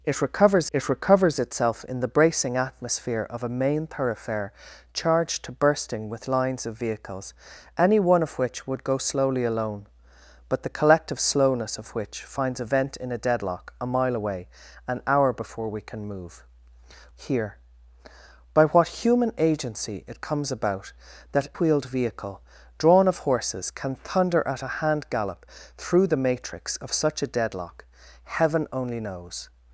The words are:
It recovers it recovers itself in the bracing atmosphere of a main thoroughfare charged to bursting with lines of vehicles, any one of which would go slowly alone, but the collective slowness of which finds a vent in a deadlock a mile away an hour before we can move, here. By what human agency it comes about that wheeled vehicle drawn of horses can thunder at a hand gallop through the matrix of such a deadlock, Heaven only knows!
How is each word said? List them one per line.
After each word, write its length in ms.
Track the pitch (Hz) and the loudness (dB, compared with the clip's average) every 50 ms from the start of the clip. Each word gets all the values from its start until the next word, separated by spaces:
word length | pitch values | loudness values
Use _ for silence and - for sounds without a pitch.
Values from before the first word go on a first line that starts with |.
| _ | _
It 160 | 156 135 - | -4 -2 -2
recovers 520 | 143 127 - - 202 208 202 180 151 - | -4 -4 2 4 4 6 6 4 2 0
it 160 | - 139 - | -4 -4 -2
recovers 540 | - 131 - - - 196 196 190 170 143 - | -2 -4 -2 4 4 6 6 6 2 2 0
itself 440 | 123 - - - 131 117 110 - - | -4 -4 -2 0 0 0 0 -2 -8
in 120 | - 127 123 | -8 -4 -4
the 100 | 120 113 | -4 0
bracing 480 | _ 143 156 165 160 - - 131 120 | _ 4 4 4 4 0 -4 -2 -2
atmosphere 720 | 127 131 131 - _ 123 117 - - - 127 117 110 104 - | -2 -2 -2 -6 _ -8 -8 -8 -6 -4 -4 -4 -4 -4 -6
of 140 | 117 117 | -6 -8
a 60 | 123 117 | -6 -4
main 400 | 120 127 131 139 147 151 156 151 | -2 0 0 0 0 -2 -4 -6
thoroughfare 640 | - - 135 123 110 - - - 110 107 101 98 _ - - - - - - _ _ | -6 -4 -2 -2 -2 -4 -6 -6 -4 -4 -4 -6 _ -18 -20 -20 -20 -20 -20 _ _
charged 500 | - - 165 160 165 170 - - - - | -4 0 2 2 2 0 -2 -6 -8 -8
to 80 | - | -12
bursting 560 | 127 _ 143 147 147 - - - 123 107 110 107 | -4 _ 2 2 2 2 -4 -6 -6 -8 -6 -8
with 200 | 110 - - 131 | -10 -10 -4 -2
lines 360 | 131 131 127 131 131 123 - | 0 0 0 0 -4 -6 -8
of 140 | 117 110 110 | -10 -8 -4
vehicles, 560 | 123 113 110 107 - - 98 95 98 - - _ - - - - - - _ | -4 -4 -4 -6 -8 -12 -12 -12 -12 -16 -20 _ -20 -20 -20 -20 -20 -10 _
any 220 | - 170 190 214 214 | 2 4 4 6 4
one 240 | 190 175 180 170 | 6 4 4 4
of 160 | 165 - - - | 4 -2 -2 -4
which 300 | 127 120 - - - - | -4 -4 -4 -10 -8 -6
would 160 | 131 127 _ | -8 -6 _
go 120 | - 135 | -2 -2
slowly 460 | 131 - - - 139 135 135 131 127 | -2 -2 -4 -2 0 0 0 0 0
alone, 460 | 123 117 113 113 110 110 104 101 101 - _ _ _ - - - - - - - - - | -2 0 0 -2 -2 -4 -6 -10 -14 -18 _ _ _ -20 -20 -20 -20 -20 -20 -20 -6 -6
but 140 | 131 - | -6 -4
the 140 | - 131 _ | -4 -8 _
collective 420 | - 156 151 156 156 - - 143 - | 2 6 6 6 6 6 -6 -6 -4
slowness 580 | - - - 143 135 135 131 120 110 104 - | -4 -2 2 2 2 2 2 0 -4 -6 -8
of 200 | - 110 - - | -12 -12 -8 -8
which 280 | 117 104 - - - - | -8 -8 -8 -12 -16 -16
finds 360 | - - - 131 127 127 - | -10 -6 -4 -4 -2 -4 -6
a 40 | 120 | -4
vent 320 | 110 139 135 135 139 - - | 0 0 0 0 0 -4 -10
in 120 | 127 123 | -8 -6
a 80 | 123 113 | -6 -2
deadlock 560 | - 127 120 113 101 95 90 87 - - - - | 0 0 0 0 0 -4 -6 -6 -10 -20 -12 -8
a 60 | 123 | -6
mile 280 | 123 123 127 131 127 123 | -2 0 0 2 2 0
away 320 | 113 104 104 98 90 90 - - - - - - - - | -2 -2 -4 -4 -6 -10 -14 -20 -20 -20 -20 -20 -14 -8
an 160 | - 127 117 - 127 | -6 -6 -4 0 2
hour 240 | 139 143 139 131 | 4 4 4 4
before 360 | 120 - 110 - - - 113 110 | 2 -2 -10 -10 -8 -8 -6 -6
we 120 | 101 107 | -6 -8
can 260 | - - - 110 104 | -10 -10 -12 -10 -8
move, 400 | 104 101 95 90 85 - - - - _ - - - - - - - - - - - - | -8 -10 -10 -12 -14 -16 -20 -20 -20 _ -20 -20 -20 -20 -20 -20 -20 -20 -20 -20 -20 -20
here. 400 | - - - 139 120 110 101 - _ _ _ - - - - - _ _ - - - - - - - _ _ | -20 -6 -4 -2 -2 -2 -4 -10 _ _ _ -20 -20 -20 -20 -20 _ _ -20 -20 -20 -20 -20 -20 -20 _ _
By 140 | _ 151 156 | _ 6 6
what 360 | 147 - 175 165 - - - | 8 8 6 4 4 -4 -2
human 300 | - 233 240 247 240 220 - - | 2 4 4 4 2 0 0 0
agency 680 | 160 160 156 147 - 120 110 - - - 104 - - | 2 2 2 0 -4 -8 -8 -8 -10 -8 -10 -10 -10
it 140 | - - - | -12 -14 -12
comes 300 | - - 156 147 147 131 | -6 -4 -4 -4 -2 -4
about 420 | 131 113 - 104 98 98 - - - - - - - - - - | -4 -2 0 -2 -2 -2 -8 -16 -20 -20 -20 -20 -20 -20 -20 -2
that 180 | - 143 135 - | -2 -2 -2 -2
wheeled 340 | - - 180 160 156 143 127 | -4 0 2 2 2 2 0
vehicle 560 | 120 127 127 123 113 - - - 101 95 - - _ - - - - _ | -2 -2 -2 -2 -2 -4 -8 -12 -12 -12 -12 -20 _ -20 -20 -20 -20 _
drawn 300 | _ - 160 180 190 190 | _ 6 8 8 8 8
of 120 | 190 170 - | 4 2 0
horses 520 | - 147 131 113 - - - 95 90 - | 0 0 0 0 0 -6 -8 -8 -10 -10
can 240 | _ - - 135 135 | _ -6 -6 -6 -6
thunder 500 | - - - - 190 185 185 175 165 - | -6 -10 -2 0 0 2 2 2 2 0
at 160 | - 135 123 | 0 -4 -6
a 180 | 139 131 - - | -6 -8 -6 -2
hand 260 | 160 156 151 151 - _ | 0 0 0 -2 -2 _
gallop 360 | - 117 107 98 90 - - - - - - - - | -4 -2 -2 -4 -6 -10 -16 -20 -20 -20 -20 -20 -20
through 300 | - - - 175 180 196 | -16 -4 2 4 4 4
the 160 | 170 160 135 131 | 4 2 0 2
matrix 520 | 127 127 120 - - - 85 _ - - | 0 0 -2 -6 -12 -14 -10 _ -10 -10
of 140 | - - 131 | -10 -8 -6
such 300 | - - - 151 - - | -4 0 0 -2 0 -2
a 60 | 147 | -6
deadlock, 580 | 123 - 120 113 110 - 92 87 85 - - - _ _ _ - - - - - | -4 -2 -2 -2 -2 -4 -8 -10 -10 -14 -20 -20 _ _ _ -20 -20 -20 -20 -16
Heaven 440 | - - - 165 151 156 160 151 - - | -10 0 0 2 2 2 0 -2 -2 -4
only 260 | 131 127 123 120 117 | -6 -4 -4 -6 -6
knows! 500 | 110 104 95 87 90 87 - - - - _ _ _ _ | -6 -8 -8 -10 -12 -14 -14 -14 -16 -16 _ _ _ _